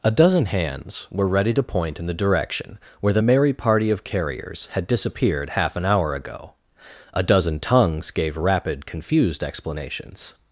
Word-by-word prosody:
A 110 - +5
dozen 165 - +5
hands 80 -8 -3
were 100 +1 0
ready 100 +4 +2
to 140 - +3
point 85 - -4
in 85 - -7
the 85 - -2
direction 95 0 -1 0.2
where 100 0 +2
the 110 - +3
merry 130 +6 +5
party 110 -4 +2
of 105 - -1
carriers - - -4
had 95 -2 -2
disappeared 120 0 0
half - - -1
an 90 - -3
hour 95 -8 +2
ago; 70 - -10 0.6
a 90 - 0
dozen 90 -5 +3
tongues 85 -7 +2
gave 80 0 -2
rapid, 95 +2 -1
confused 85 - 0
explanations. 75 -5 -6
95 Hz, 165 wpm, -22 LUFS, 80-110 Hz, 0.6 s, A